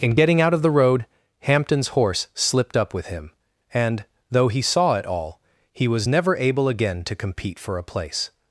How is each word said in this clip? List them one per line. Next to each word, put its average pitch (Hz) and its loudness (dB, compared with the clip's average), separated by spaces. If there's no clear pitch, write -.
In 117 2
getting 156 4
out 165 4
of 165 0
the 160 2
road 127 4
Hampton's 143 0
horse 104 0
slipped - -2
up 110 0
with 90 -8
him, 80 -12
and, 113 -2
though 127 4
he 120 -2
saw 175 2
it 98 -4
all, 82 -6
he 127 0
was 113 0
never 170 0
able 135 0
again 101 -2
to 107 -8
compete 95 -8
for 92 -8
a 87 -8
place. - -8